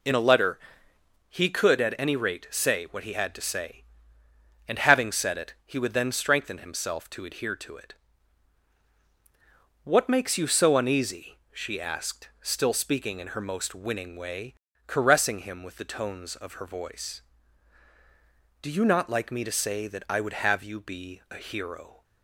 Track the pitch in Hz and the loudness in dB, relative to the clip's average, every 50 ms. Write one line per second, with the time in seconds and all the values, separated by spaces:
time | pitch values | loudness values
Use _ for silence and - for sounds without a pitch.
0 | _ 139 135 120 113 123 127 120 101 92 87 _ - - - - - _ _ _ | _ 2 2 4 8 8 8 8 8 2 0 _ -16 -20 -20 -20 -20 _ _ _
1 | _ _ _ _ _ _ - - 180 180 185 - - 196 139 123 120 110 - - | _ _ _ _ _ _ -2 0 0 0 2 4 6 6 6 6 4 0 0 0
2 | 139 151 147 127 113 98 90 85 - - - - - 135 113 90 87 80 - 98 | 0 0 2 2 0 0 -2 -4 -10 -8 -4 0 2 2 2 2 0 -6 -8 -10
3 | 95 107 104 107 101 92 - - - - - 95 85 76 - - - - - - | -8 -6 -4 -2 -4 -4 -4 -6 -6 -4 -4 -4 -6 -6 -12 -20 -20 -20 -20 -20
4 | - - - _ _ _ _ _ _ _ _ _ - - 113 - - 147 143 131 | -20 -20 -20 _ _ _ _ _ _ _ _ _ -10 -8 -6 2 6 6 6 6
5 | 117 107 - - - 113 92 85 82 - - _ _ _ - 135 120 120 107 123 | 6 -2 -2 -2 -2 -2 -4 -4 -8 -12 -14 _ _ _ -4 -2 -2 0 0 0
6 | 123 127 123 - - - 143 143 - - 95 87 87 87 80 - - 95 85 82 | 0 0 -2 -2 2 2 2 2 2 -4 -12 -12 -12 -10 -8 -6 -6 -4 -6 -6
7 | - - - - 95 85 - - 117 110 101 - - - 76 - - _ - _ | -8 -12 -12 -12 -10 -12 -10 -6 -4 -4 -4 -6 -8 -16 -16 -18 -18 _ -20 _
8 | _ _ _ _ _ _ _ _ _ _ _ _ _ _ _ _ _ _ _ _ | _ _ _ _ _ _ _ _ _ _ _ _ _ _ _ _ _ _ _ _
9 | _ _ _ _ _ _ _ _ _ _ _ _ _ _ _ _ _ 143 160 233 | _ _ _ _ _ _ _ _ _ _ _ _ _ _ _ _ _ 4 4 4
10 | - - 247 262 247 - - - 160 143 - - 175 160 143 131 123 127 139 139 | 4 4 2 2 2 0 -2 -2 0 2 4 6 6 6 6 6 6 4 2 2
11 | 123 107 92 85 - - - _ _ _ _ - - - 107 90 85 85 80 78 | 2 0 -6 -10 -16 -20 -20 _ _ _ _ -10 -8 -6 -6 -6 -4 -6 -6 -4
12 | - - - _ - - _ _ - - - - 143 123 110 - - - 143 131 | -6 -8 -10 _ -18 -20 _ _ -6 -6 -2 0 2 2 2 0 0 0 -2 -2
13 | - 110 98 90 87 - - 110 101 98 95 92 - - - 95 95 117 113 98 | -2 -6 -6 -6 -10 -8 -6 -6 -4 -4 -4 -6 -6 -8 -8 -8 -6 -4 -4 -4
14 | 90 87 85 87 87 87 87 92 107 127 - _ _ _ _ _ _ - - 147 | -6 -10 -10 -10 -8 -8 -6 -8 -10 -12 -16 _ _ _ _ _ _ -2 -2 2
15 | 123 127 147 151 - - 110 95 82 98 92 90 92 90 - - 104 - - - | 6 8 6 6 6 0 -2 -6 -8 -10 -10 -10 -12 -14 -12 -12 -10 -10 -6 -6
16 | 110 104 95 90 90 87 - - 101 92 - - 98 87 95 90 87 - - - | -6 -6 -6 -8 -12 -12 -12 -12 -12 -14 -10 -12 -12 -8 -8 -8 -8 -8 -10 -10
17 | - - - - _ _ _ _ _ _ _ _ _ _ _ - - - _ _ | -10 -10 -10 -14 _ _ _ _ _ _ _ _ _ _ _ -20 -20 -20 _ _
18 | - - _ _ _ _ _ _ _ _ _ _ - 147 147 185 226 220 180 175 | -20 -20 _ _ _ _ _ _ _ _ _ _ -10 -4 0 2 4 4 4 4
19 | 165 - 120 113 113 - 123 120 117 110 104 - - 107 101 104 107 107 101 98 | 2 0 0 0 0 0 -4 -4 -4 -2 -2 -2 -2 -2 -2 -4 -6 -6 -8 -10
20 | - - 101 107 107 104 - - - 104 104 95 101 104 107 107 98 - 95 90 | -6 -2 -2 -2 -2 -2 -4 0 2 2 2 2 -2 -10 -10 -10 -10 -10 -10 -10
21 | 90 92 92 - _ _ - - - - - 107 92 87 85 85 - - - - | -10 -12 -14 -16 _ _ -14 -14 -12 -8 -8 -6 -6 -6 -10 -12 -14 -18 -20 -20
22 | _ _ _ _ | _ _ _ _